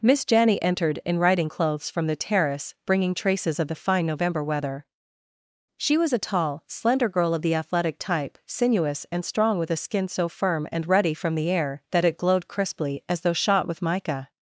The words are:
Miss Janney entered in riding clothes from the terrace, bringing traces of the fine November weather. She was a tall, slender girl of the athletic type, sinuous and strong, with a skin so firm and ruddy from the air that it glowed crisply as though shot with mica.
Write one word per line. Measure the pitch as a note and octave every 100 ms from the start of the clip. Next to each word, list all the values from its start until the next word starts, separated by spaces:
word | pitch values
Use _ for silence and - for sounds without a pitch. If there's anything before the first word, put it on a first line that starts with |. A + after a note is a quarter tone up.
Miss | A3 C#4
Janney | - A3+ A#3 G3+
entered | F3+ F3+ D#3+ D3
in | - F3
riding | F3 F#3 D#3
clothes | - D#3+ D3+ -
from | - D#3+
the | D3+
terrace, | - G#3 D3+ C#3+ - _ -
bringing | F#3+ F#3
traces | F3+ G3+ F#3+ E3+ D3+
of | D3
the | D#3+
fine | - F#3+ E3
November | D3+ F3 D#3+
weather. | D3 D3+ C#3+ C3+ - _ _ _ _ _ _ _ _ _
She | - D4+
was | E4
a | A#3+ -
tall, | F#3+ D#3 D3+ _
slender | - A3+ C4 A3
girl | F3+ E3+
of | E3
the | E3
athletic | D#3+ D#3+ F3 E3+ -
type, | - E3 C#3 _ -
sinuous | - B3 A3 D3+ C#3+ -
and | F3 E3+
strong, | - A3 F#3+
with | D#3+
a | E3
skin | - G3 F#3+
so | - E3+
firm | - F#3+ D#3+ D3+
and | E3+ E3
ruddy | F#3+ F3+
from | D#3 E3
the | D#3+ D#3+
air | F#3 C#3+ C#3 _
that | E3+ E3+
it | D#3+
glowed | F3+ F#3 -
crisply | - G3 - D3 C#3 -
as | F3
though | F3
shot | E3+ - G3 -
with | E3
mica. | E3 F#3 - C#3 C3+ _